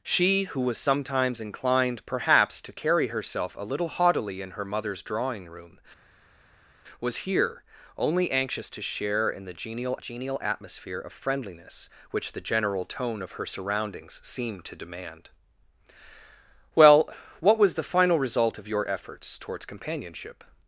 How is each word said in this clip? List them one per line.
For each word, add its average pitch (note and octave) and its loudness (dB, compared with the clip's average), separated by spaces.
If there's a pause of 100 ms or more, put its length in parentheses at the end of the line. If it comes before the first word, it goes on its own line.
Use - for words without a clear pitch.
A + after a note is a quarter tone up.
She F#3+ 2
who C3 -2
was B2 0
sometimes C3+ 0
inclined, B2+ 0
perhaps, B2+ 4
to - -14
carry D#3 0
herself G#2 -4
a G2+ -6
little D3 -2
haughtily B2+ 2
in F#2+ -8
her G2+ -4
mother's G#2 -4
drawing A2 -4
room, E2+ -14 (1200)
was B2 -2
here C3+ 0 (340)
only E3+ 0
anxious C3 -4
to - -12
share G#2 -2
in G2 -6
the F2+ -8
genial A#2 -6
genial B2+ -6
atmosphere F#2+ -6
of - -12
friendliness G2+ -6 (220)
which - -2
the G2+ -6
general G2+ 0
tone A2+ -4
of F2+ -8
her G2+ -6
surroundings G2+ -4
seemed A2 -6
to - -10
demand. E2+ -12 (1400)
"Well, D3+ 10 (320)
what G#3+ 4
was F#3 6
the D3 -2
final F3+ 4
result A#2 2
of G2+ -14
your G#2 0
efforts - -8
towards - -8
companionship?" G2 -8 (240)